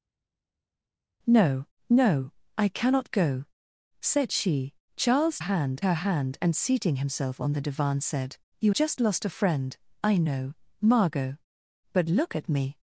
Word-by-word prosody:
"No, 165 Hz, -, +5 dB, 0.2 s
no, 190 Hz, -, +4 dB, 0.3 s
I 210 Hz, -1 st, +3 dB
cannot 255 Hz, +6 st, 0 dB
go," 145 Hz, -, 0 dB, 0.5 s
said 285 Hz, -4 st, +1 dB
she. 140 Hz, -7 st, 0 dB, 0.2 s
Charles 290 Hz, +6 st, +2 dB
hand 150 Hz, -9 st, -2 dB
her 190 Hz, -3 st, +2 dB
hand 155 Hz, -7 st, -1 dB
and 170 Hz, -2 st, +2 dB
seating 220 Hz, -, +1 dB
himself 135 Hz, -1 st, -3 dB
on 145 Hz, 0 st, -1 dB
the 145 Hz, -, -2 dB
divan 140 Hz, -1 st, -1 dB
said: 135 Hz, -3 st, -3 dB, 0.2 s
"You 210 Hz, -2 st, +3 dB
just 305 Hz, +3 st, 0 dB
lost 215 Hz, -5 st, +1 dB
a 205 Hz, -, -1 dB
friend, 150 Hz, -8 st, -1 dB, 0.3 s
I 210 Hz, -1 st, +3 dB
know, 140 Hz, -5 st, -1 dB, 0.3 s
Margot; 170 Hz, -, +2 dB, 0.5 s
but 180 Hz, -3 st, +2 dB
look 275 Hz, -, +1 dB
at 155 Hz, -, -6 dB
me. 140 Hz, -2 st, -2 dB
165 Hz, 140 wpm, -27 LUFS, 140-215 Hz, 0.5 s, No